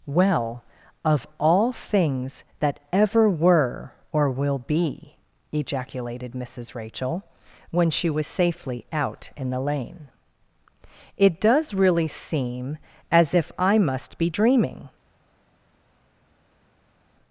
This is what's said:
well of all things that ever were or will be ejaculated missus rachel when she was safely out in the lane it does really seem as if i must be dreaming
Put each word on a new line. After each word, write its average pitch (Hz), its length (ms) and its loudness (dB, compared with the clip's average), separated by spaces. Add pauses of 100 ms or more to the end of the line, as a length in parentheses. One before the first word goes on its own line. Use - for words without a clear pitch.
well 139 560 0 (420)
of 151 220 2 (120)
all 185 320 4
things 139 720 -2 (160)
that - 200 -2 (120)
ever 214 380 4
were 147 640 2 (180)
or 147 200 2
will 139 260 -2
be 151 560 -4 (380)
ejaculated 123 840 -6
missus 123 400 -10
rachel 127 500 -6 (460)
when 170 220 2
she - 180 -2
was 151 160 -2
safely 165 680 -2
out 131 460 -4
in 131 140 -4
the 127 80 -2
lane 143 500 -4 (1080)
it 190 220 4
does 262 360 2
really 180 320 4
seem 127 720 -4 (320)
as 165 240 4
if 170 240 2
i 196 180 2
must 139 400 -2
be 165 140 0
dreaming 208 580 0 (2500)